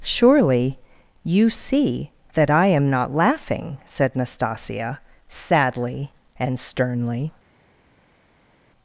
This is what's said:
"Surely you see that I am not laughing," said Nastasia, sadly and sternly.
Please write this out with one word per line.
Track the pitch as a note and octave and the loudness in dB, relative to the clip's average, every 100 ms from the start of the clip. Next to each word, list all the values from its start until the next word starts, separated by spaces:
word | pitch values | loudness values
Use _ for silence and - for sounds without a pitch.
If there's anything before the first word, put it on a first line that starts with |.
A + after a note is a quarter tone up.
"Surely | - - A#3+ D4 D#3+ B2 B2+ C3+ - - _ _ | -6 4 4 6 4 2 0 -4 -18 -20 _ _
you | E3 F3+ A3+ | -2 2 2
see | - - C#4 A#3 B2 C#3+ _ _ | 2 2 2 0 -4 -8 _ _
that | - D3 | 0 2
I | D3+ G3 | 4 4
am | D#3 C#3 | 2 2
not | C3 B2 | 0 -2
laughing," | C#3+ F#3 D4 - - - C#3 | 0 0 0 -6 -6 -6 -12
said | - - C3+ | -6 -2 0
Nastasia, | C3 B2 - A2+ A2 - A2 A2+ C3+ - _ _ | -2 -6 -4 -4 -4 -6 -6 -8 -10 -16 _ _
sadly | - - E3 C3 B2 A#2+ C3 C#3+ _ _ - | -2 2 2 2 0 -6 -6 -10 _ _ -6
and | B2+ B2+ | -4 -2
sternly. | - - B2+ B2 A#2+ A#2+ D#3 _ _ _ _ _ _ _ _ _ _ _ _ _ _ _ | -2 -2 -2 -2 -4 -4 -8 _ _ _ _ _ _ _ _ _ _ _ _ _ _ _